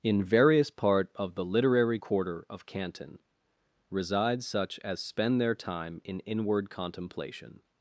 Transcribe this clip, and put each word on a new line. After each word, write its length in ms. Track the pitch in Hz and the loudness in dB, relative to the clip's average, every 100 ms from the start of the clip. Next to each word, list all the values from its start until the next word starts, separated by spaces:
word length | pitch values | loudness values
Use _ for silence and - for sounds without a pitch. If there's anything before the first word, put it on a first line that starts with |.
In 200 | 113 101 | 4 2
various 500 | 92 110 147 156 143 | 4 6 8 6 2
part 400 | - 104 98 92 - | 0 2 2 0 -6
of 180 | 95 | -6
the 100 | 87 | -4
literary 540 | 90 107 131 123 117 113 | 0 2 4 4 4 0
quarter 480 | - 98 92 85 - | 0 -2 0 -6 -12
of 160 | 95 - | -16 -10
Canton 500 | 98 92 - - - _ _ _ _ _ _ _ | -8 -8 -8 -16 -16 _ _ _ _ _ _ _
Reside 540 | 95 87 101 113 123 | -4 0 2 2 -2
such 360 | 120 104 95 - | -2 -4 -4 -6
as 180 | 104 90 | -8 -8
spend 400 | - - 113 127 | -6 -2 0 2
their 140 | 117 | 2
time 460 | 110 - 87 82 82 | -2 -4 -6 -8 -10
in 140 | - 95 | -10 -10
inward 480 | - 110 107 104 101 | -6 -4 0 -2 -2
contemplation. 920 | - 87 87 90 - 71 - - - _ _ | -8 -8 -8 -10 -8 -10 -12 -18 -20 _ _